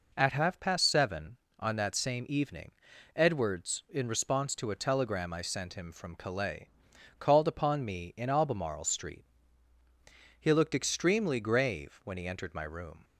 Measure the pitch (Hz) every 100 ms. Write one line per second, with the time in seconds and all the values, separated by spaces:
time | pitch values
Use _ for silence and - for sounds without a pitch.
0 | _ - 139 135 165 - 190 180 - 160
1 | 131 87 78 123 _ _ 110 110 101 -
2 | 135 123 123 143 143 80 - _ - -
3 | - - 165 156 110 90 - - _ 143
4 | 123 113 - 135 139 - 117 98 - 135
5 | 123 98 87 85 87 101 90 - 87 -
6 | 92 82 98 92 98 78 - _ _ -
7 | - _ - 147 160 - 147 147 113 90
8 | 87 - 123 143 151 104 80 76 73 -
9 | 85 - - _ _ _ _ _ _ _
10 | - - - _ 156 156 156 139 - -
11 | 170 214 196 127 104 117 135 85 71 -
12 | - 92 90 90 90 80 78 82 85 78
13 | -